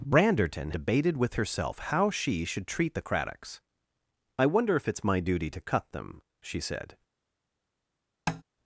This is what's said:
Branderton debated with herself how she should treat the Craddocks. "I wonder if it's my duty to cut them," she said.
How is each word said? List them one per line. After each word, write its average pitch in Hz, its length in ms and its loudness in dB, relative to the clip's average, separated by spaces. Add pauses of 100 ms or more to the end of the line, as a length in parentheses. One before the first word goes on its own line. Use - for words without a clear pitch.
Branderton 131 680 4
debated 131 460 0
with 123 180 0
herself 92 440 -2
how 180 300 0
she 101 360 -2
should 90 240 -6
treat - 260 -2
the - 80 -2
Craddocks. 67 600 -4 (760)
"I 131 80 4
wonder 196 300 2
if 123 140 0
it's - 160 -6
my 92 160 4
duty 85 300 0
to - 100 -10
cut - 300 -2
them," 50 300 -10 (200)
she - 180 -6
said. - 380 -8 (1700)